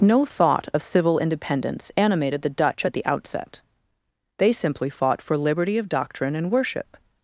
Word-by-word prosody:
No 235 +8 +6
thought 175 - +2
of 150 - +1
civil 170 -1 +3
independence 155 -4 -3
animated 160 -9 +2
the 150 - -1
Dutch 140 - 0
at - - 0
the - - -4
outset. - - -4 0.8
They 210 +5 +5
simply 145 - -3
fought 135 -1 0
for 155 - -1
liberty 175 +8 0
of 215 -5 -3
doctrine 135 +3 -2
and 170 +3 -2
worship. 255 +1 -1
165 Hz, 165 wpm, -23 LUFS, 145-200 Hz, 0.8 s, No